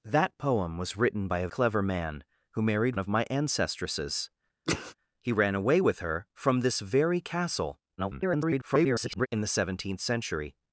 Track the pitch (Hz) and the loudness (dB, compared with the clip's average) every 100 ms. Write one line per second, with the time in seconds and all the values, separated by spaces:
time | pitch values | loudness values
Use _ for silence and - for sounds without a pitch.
0 | 113 143 180 _ 143 117 87 82 90 98 | 2 2 2 _ 0 2 0 -2 -6 2
1 | 120 104 95 90 90 107 120 104 98 90 | 2 2 -2 0 -2 0 2 2 0 0
2 | 80 73 - _ _ - 110 107 123 110 | -4 -8 -14 _ _ -2 0 2 0 0
3 | 95 107 117 135 147 - 85 - 92 - | 0 -2 0 -2 -2 0 -2 -4 -6 -6
4 | 73 - - _ _ _ - - - - | -6 -6 -8 _ _ _ -4 -4 -6 -18
5 | _ _ 123 104 101 98 101 170 147 90 | _ _ -2 2 4 2 2 4 4 0
6 | 85 80 - - 135 127 123 - 98 131 | -4 -4 -6 -2 2 2 2 -2 0 2
7 | 160 175 - 170 175 - 76 - _ - | 2 0 -2 -4 -4 -2 -4 -6 _ -6
8 | 95 - 190 151 160 135 - 143 160 120 | -6 -2 0 2 2 0 2 4 4 2
9 | - 98 127 107 104 - 92 92 98 95 | -2 -2 0 0 0 0 0 -2 -4 -4
10 | - 117 - 78 76 _ _ | -2 -2 -2 -4 -6 _ _